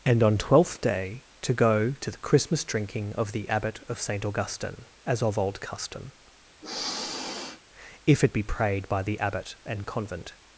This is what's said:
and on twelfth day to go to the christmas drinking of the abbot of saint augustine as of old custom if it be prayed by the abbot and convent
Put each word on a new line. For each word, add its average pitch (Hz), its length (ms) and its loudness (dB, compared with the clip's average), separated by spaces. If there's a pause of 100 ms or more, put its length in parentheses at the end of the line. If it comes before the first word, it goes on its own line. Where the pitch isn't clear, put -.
and 120 180 6
on 107 160 6
twelfth - 420 6
day 98 440 -4 (180)
to 127 100 0
go 113 380 4
to 123 200 -6
the - 60 -14
christmas - 460 2
drinking 107 500 -6
of 104 200 -2
the 104 140 -4
abbot 110 400 -2
of 117 140 -6
saint 104 240 -4
augustine - 600 -6 (200)
as 120 160 0
of 107 160 0
old 101 240 -2
custom - 500 -10 (1900)
if 147 200 8
it - 100 2
be 107 80 0
prayed 101 460 0
by 98 160 0
the 104 160 -2
abbot 98 440 -4
and 101 220 -6
convent 98 480 -8 (240)